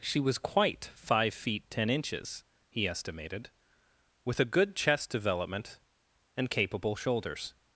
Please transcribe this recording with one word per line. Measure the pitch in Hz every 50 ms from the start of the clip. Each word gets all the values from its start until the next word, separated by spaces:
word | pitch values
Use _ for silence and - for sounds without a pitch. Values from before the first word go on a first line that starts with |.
She | - - - 147
was | 139 135 127 -
quite | - - - 202 208 170 - - - - -
five | - - - 117 110 113 110
feet | - - - 120 107 104 - _
ten | - 120 110
inches, | 110 127 151 151 - - 73 - - - - _ _ _ _ _ _
he | _ 117 104
estimated, | 92 85 - - - 82 80 78 80 92 101 - - _ _ _ _ _ _ _ _ _ _ _ _ _ _ _
with | 123 117 -
a | 135
good | 117 - 170 202 202 190
chest | - - 151 147 - - -
development | - 113 104 104 92 87 90 87 92 92 87 - - _ _ _ _ _ _ _ _ _ _ _ _
and | - 127 123
capable | - 120 101 92 - 98 98 107 104
shoulders. | - - 135 123 113 85 80 73 - - - _ _ _ _ _